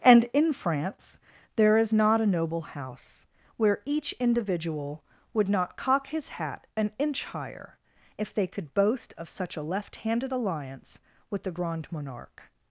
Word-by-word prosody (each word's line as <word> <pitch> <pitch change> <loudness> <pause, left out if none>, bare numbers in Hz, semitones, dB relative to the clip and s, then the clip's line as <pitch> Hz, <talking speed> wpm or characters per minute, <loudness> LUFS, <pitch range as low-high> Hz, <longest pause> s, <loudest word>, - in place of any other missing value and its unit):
And 240 -2 +11
in 305 +3 +5
France, 180 - -4 0.4
there 215 -1 +7
is 225 0 +3
not 215 +1 +6
a - - +2
noble 165 -4 +1
house, 130 -5 -11 0.3
where 210 -3 +3
each 295 +1 0
individual 170 -11 0 0.3
would 210 -4 +2
not 185 -3 +1
cock 270 +1 +2
his 310 +1 -5
hat - - -6
an 215 -1 +1
inch 290 0 0
higher, - - -9 0.4
if 210 - -4
they 200 -3 +1
could 170 -7 -9
boast 215 +5 +2
of 165 -1 -9
such 185 -2 -5
a 155 - -4
left 190 +7 -4
handed 230 +4 -1
alliance 160 - -4 0.3
with 200 - -4
the 190 - -3
Grand 165 -2 -4
Monarque." 140 -7 -10
205 Hz, 160 wpm, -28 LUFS, 165-235 Hz, 0.4 s, And